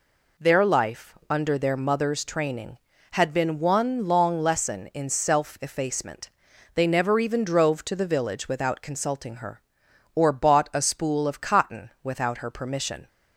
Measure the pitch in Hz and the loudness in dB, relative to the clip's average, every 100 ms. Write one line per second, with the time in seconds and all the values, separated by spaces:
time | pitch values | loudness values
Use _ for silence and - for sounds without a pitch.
0 | _ _ _ _ 160 170 208 143 113 120 | _ _ _ _ 4 4 6 4 2 -4
1 | - - _ 151 156 143 135 135 135 143 | -18 -20 _ -2 0 0 0 -2 -2 0
2 | 147 143 - 160 147 120 107 123 _ _ | 0 -2 -6 -6 -6 -6 -12 -18 _ _
3 | _ - 165 160 165 156 170 196 247 254 | _ 0 2 2 0 0 2 2 2 -2
4 | 185 175 170 170 160 160 - 101 98 143 | 2 2 2 2 0 0 -4 -8 -10 -10
5 | 139 - - 151 151 - 139 - 131 - | -6 -4 2 0 0 -12 -10 -6 -6 -6
6 | 95 - - _ _ _ _ - 170 170 | -10 -16 -20 _ _ _ _ 0 2 2
7 | 180 214 226 233 196 170 156 156 - 185 | 2 2 2 -2 2 4 4 2 -4 -4
8 | 185 151 117 98 - 131 131 - - 139 | 0 0 -2 -6 -6 -2 -2 -2 -8 -6
9 | 147 139 123 117 110 110 _ _ _ _ | -4 -6 -8 -12 -12 -14 _ _ _ _
10 | _ - 160 131 151 147 151 143 139 - | _ 2 2 4 6 6 4 -4 -4 -2
11 | 160 147 147 - - 202 - 110 101 _ | -2 0 -2 -4 0 2 2 -8 -16 _
12 | 135 127 123 120 120 - 127 135 - 71 | -10 -2 -2 -2 -8 -8 -8 -6 -6 -8
13 | - _ _ | -14 _ _